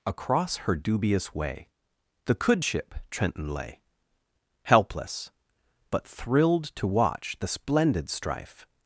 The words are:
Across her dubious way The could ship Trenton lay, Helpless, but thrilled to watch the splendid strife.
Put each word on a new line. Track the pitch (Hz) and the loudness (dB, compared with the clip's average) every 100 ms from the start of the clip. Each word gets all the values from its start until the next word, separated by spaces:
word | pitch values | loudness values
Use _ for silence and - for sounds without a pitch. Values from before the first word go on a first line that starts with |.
Across | - - - 139 180 - | -6 -6 0 0 0 -4
her | - | -2
dubious | 80 92 107 104 98 - | 0 0 0 2 0 0
way | 78 73 69 - _ _ _ _ _ | -4 -4 -6 -14 _ _ _ _ _
The | - | -2
could | 120 - 214 | 0 2 2
ship | - 80 - - - | 0 -4 -6 -12 -10
Trenton | - 92 - 76 | -4 -2 -2 -6
lay, | 73 - - _ _ _ _ _ _ _ _ | -6 -8 -14 _ _ _ _ _ _ _ _
Helpless, | - 117 - 82 - - - _ _ _ _ _ _ | 6 6 6 -6 -8 -10 -12 _ _ _ _ _ _
but | - - | -4 -4
thrilled | - 113 135 165 170 151 | -12 0 4 4 2 -2
to | - | -4
watch | 98 101 107 - - - | 0 2 2 0 -10 -6
the | - | -6
splendid | - - 151 160 95 71 | -6 0 2 4 2 -2
strife. | - 78 64 - - - _ | -6 -6 -6 -8 -20 -20 _